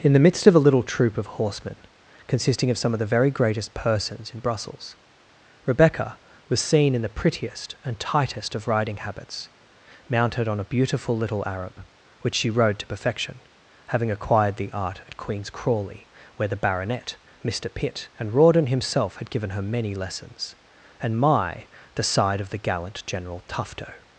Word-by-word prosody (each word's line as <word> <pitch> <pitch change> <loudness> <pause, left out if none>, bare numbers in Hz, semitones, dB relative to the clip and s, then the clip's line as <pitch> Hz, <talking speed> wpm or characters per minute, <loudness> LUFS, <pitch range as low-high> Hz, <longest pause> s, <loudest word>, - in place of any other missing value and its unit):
In 145 -2 +7
the 140 - +9
midst 175 +7 +6
of 205 - +12
a 155 -3 +8
little 135 -3 +8
troop 115 0 +1
of - - -6
horsemen, - - -4 0.5
consisting 125 0 +1
of 120 - -1
some 120 - +1
of 115 - -1
the 110 -2 -3
very 125 +4 +5
greatest 110 -5 -1
persons 110 0 -2
in 115 - -11
Brussels, 115 -3 -6 0.7
Rebecca 160 +5 +4 0.3
was - - +2
seen 145 -4 +4
in 120 - -1
the 105 - -6
prettiest - - -2
and 120 -5 -6
tightest 130 -9 -1
of 110 0 -7
riding 110 -2 0
habits, - - -9 0.6
mounted 120 0 +1
on 105 -1 -2
a 100 - -4
beautiful 125 +1 0
little 105 -3 -3
Arab, 95 0 -8 0.4
which - - -2
she 120 - +2
rode 110 -3 +3
to - - -7
perfection 105 - -4 0.5
(having 115 -2 0
acquired 105 0 +2
the 100 -1 -6
art 95 -2 -5
at - - -16
Queen's 100 -1 -7
Crawley, 105 -7 -3 0.3
where 105 - -1
the 100 - -4
Baronet, 100 +5 -2 0.3
Mister - - -3
Pitt, - - -6
and 110 -3 -6
Rawdon 160 +2 +7
himself 130 -1 0
had - - -10
given 105 -2 -4
her 100 +1 -5
many 105 0 -3
lessons), 95 -2 -8 0.5
and 115 -1 -1
my 140 - +2 0.3
the - - -2
side 100 0 +3
of 100 -1 -8
the 110 - -4
gallant 90 +1 -5
General 90 -2 -7
Tufto. - - -7
110 Hz, 175 wpm, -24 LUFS, 100-125 Hz, 0.7 s, of